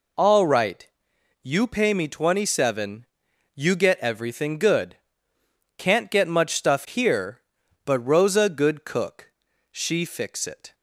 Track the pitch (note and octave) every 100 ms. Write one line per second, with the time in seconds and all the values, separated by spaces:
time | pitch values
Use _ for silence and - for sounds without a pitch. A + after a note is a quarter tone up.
0 | _ - F#3+ G#3+ F3 B2+ A2 E2+ - _
1 | _ _ _ _ B2+ E3 A#3+ G#3 G#3+ G3
2 | D3+ - D#3+ G3 G#3 - B2 G#2+ G#2 G#2
3 | _ _ _ _ _ - D#3 F#3 F#3 F#3
4 | A#2+ G#2+ A#2 - D3+ D#3 G#3 C#3 F#2 -
5 | _ _ _ _ _ _ _ - F3+ A3+
6 | G#3 G3+ F3 E3+ D#3 - E3 C#3 - -
7 | A#3+ A#2 F#2 A#2+ _ _ _ _ - C3+
8 | A#2+ D#3 G3 G3 G#3 C#3 D3 D#3 - B2+
9 | F#2 - - _ _ _ _ - - E3
10 | E3+ - G#2 - - D2 - _